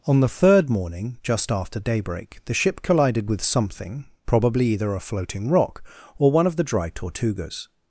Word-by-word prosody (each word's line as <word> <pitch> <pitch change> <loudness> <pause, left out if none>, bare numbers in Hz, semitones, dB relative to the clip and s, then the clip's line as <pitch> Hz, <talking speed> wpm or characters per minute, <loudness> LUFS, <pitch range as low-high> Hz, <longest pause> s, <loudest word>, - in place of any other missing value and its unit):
On 140 -1 +5
the 130 -2 +4
third 190 - +6
morning 105 +2 -5
just 115 -4 -1
after 95 +4 -4
daybreak 100 -5 -5
the 120 - -4
ship 190 +8 +1
collided 130 - +2
with 105 -4 -3
something, 120 +3 -2 0.2
probably 120 +1 +2
either 105 -3 -1
a - - -5
floating 100 - -6
rock 185 0 +1 0.3
or 140 -2 +5
one 165 +4 +4
of 175 - -2
the 170 - +1
dry 110 - -2
Tortugas. 90 +1 -6
115 Hz, 175 wpm, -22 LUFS, 100-140 Hz, 0.3 s, third